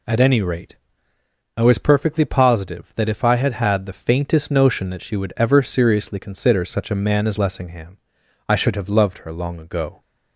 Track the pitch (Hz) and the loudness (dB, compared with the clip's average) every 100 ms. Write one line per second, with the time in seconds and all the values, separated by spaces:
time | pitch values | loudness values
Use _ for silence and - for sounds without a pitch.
0 | - 113 131 127 92 85 90 - _ _ | -2 2 4 2 0 -4 -10 -20 _ _
1 | _ _ _ _ _ - 120 120 - 143 | _ _ _ _ _ 0 2 4 4 2
2 | 160 151 151 - 127 113 92 87 - - | 2 -2 0 2 4 2 -4 -12 -10 -4
3 | 110 107 120 123 139 110 113 98 98 - | -4 0 0 2 -2 -2 -2 -2 -4 -8
4 | - 127 143 156 - 139 135 - 92 90 | -2 -2 2 0 2 2 2 2 -6 -8
5 | - 104 95 - 117 139 131 - 120 104 | -6 -6 -6 -2 2 2 2 2 2 2
6 | - 98 - 98 127 104 90 - - 98 | -2 -10 -10 -2 2 2 0 -6 -4 -2
7 | 104 104 107 101 98 - 90 85 80 92 | 0 0 0 0 -2 -4 -12 -12 -16 -20
8 | _ _ _ _ - 104 - 104 95 107 | _ _ _ _ -2 0 0 -2 0 2
9 | 104 - 82 82 87 85 80 87 76 - | 2 -2 -12 -8 -8 -8 -8 -6 -6 -10
10 | _ _ _ | _ _ _